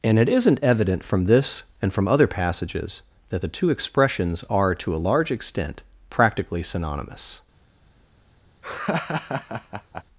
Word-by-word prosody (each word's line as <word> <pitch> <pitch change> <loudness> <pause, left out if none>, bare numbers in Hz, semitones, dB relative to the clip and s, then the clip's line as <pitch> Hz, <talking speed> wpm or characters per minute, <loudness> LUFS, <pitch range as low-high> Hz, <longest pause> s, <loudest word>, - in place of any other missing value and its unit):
And 110 -1 +4
it 115 - +6
isn't 215 - +4
evident 110 -8 +3
from 95 -3 0
this 120 +7 +4 0.2
and 95 -1 -1
from 100 0 +1
other 140 +4 +6
passages 90 -3 -4 0.3
that - - -5
the - - -4
two - - -1
expressions 95 -11 +1
are 100 -4 +2
to 90 -1 -5
a - - -3
large 105 - +1
extent 125 - -4 0.3
practically 85 0 +1
synonymous. 75 -6 -5
100 Hz, 125 wpm, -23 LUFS, 90-125 Hz, 0.3 s, it